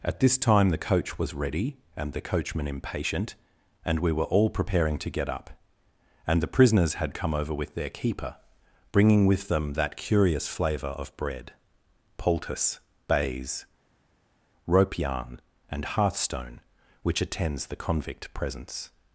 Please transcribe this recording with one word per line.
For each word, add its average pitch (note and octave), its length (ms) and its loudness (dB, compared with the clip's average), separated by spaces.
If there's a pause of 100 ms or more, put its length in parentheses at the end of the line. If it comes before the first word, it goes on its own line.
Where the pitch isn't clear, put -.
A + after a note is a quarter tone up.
At - 160 -4
this C3 180 4
time G2+ 320 6
the D#2+ 100 2
coach - 400 0
was - 140 -2
ready D2+ 440 -2 (180)
and D2 180 -6
the D2 80 -4
coachman D#2+ 460 -2
impatient, D2 680 -6 (500)
and D#2+ 140 0
we E2 120 2
were D#2 180 0
all G#2+ 200 4
preparing E2 500 0
to - 100 -6
get D2 200 -4
up, C2 220 -10 (760)
and E2 160 2
the D#2 140 -4
prisoners G#2 400 6
had D2+ 180 -4
come E2 220 -4
over D2+ 180 -4
with D2 220 -6
their D2 140 -6
keeper, - 480 -6 (540)
bringing G#2 360 6
with F#2+ 200 2
them D2+ 260 -2
that D2+ 240 -4
curious F#2+ 500 2
flavour C#2 500 -4
of C#2+ 200 -10
bread C2 360 -8 (640)
poultice, - 640 -2 (260)
baize, C2 580 -2 (1000)
rope F#2+ 320 4
yarn, B1+ 420 -4 (300)
and D2 140 -6
hearthstone, C2 760 -2 (400)
which - 180 0
attends E2 460 -4
the - 100 -8
convict - 560 -4
presence. - 580 -8 (240)